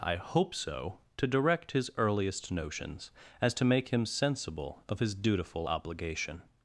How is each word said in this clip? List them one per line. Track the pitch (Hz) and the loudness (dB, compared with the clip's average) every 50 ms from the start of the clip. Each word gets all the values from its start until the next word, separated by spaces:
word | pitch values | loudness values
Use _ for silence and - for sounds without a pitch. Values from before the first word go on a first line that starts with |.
| - | 0
I | 87 85 | 0 -2
hope | 90 - - - - - - - | -2 -4 0 2 2 2 2 -2
so | - - 78 71 64 62 90 - - _ _ _ | -8 -6 -6 -6 -4 -6 -8 -8 -10 _ _ _
to | - 139 | -2 0
direct | 131 131 135 135 160 175 165 - - | 2 2 4 4 4 2 2 0 -2
his | - 135 123 - - | 0 0 0 0 0
earliest | - 117 107 104 104 98 98 - - - - | 2 2 4 4 2 2 0 -2 -4 -6 -4
notions, | 90 87 78 78 - - - - - - - - - - - - - - | -4 -4 -4 -4 -6 -8 -8 -8 -10 -12 -14 -18 -18 -20 -20 -20 -4 0
as | 123 120 117 | 0 0 2
to | - 127 | 4 4
make | 123 127 131 127 - | 6 6 4 2 2
him | - 120 113 | 0 0 0
sensible | 107 - - 143 143 139 - - - 80 80 71 69 - - _ | 0 0 0 0 0 0 -2 -4 -8 -6 -6 -6 -8 -8 -12 _
of | - 110 - | -6 -2 0
his | 123 107 98 | 0 0 0
dutiful | 98 98 113 104 90 82 - - 82 82 | 0 2 2 2 2 0 -2 -4 -4 -2
obligation. | - 82 78 - 82 82 82 87 82 80 - - - 78 87 - - _ _ | 0 -2 -2 -2 -6 -8 -4 -4 -4 -4 -4 -6 -6 -8 -12 -14 -20 _ _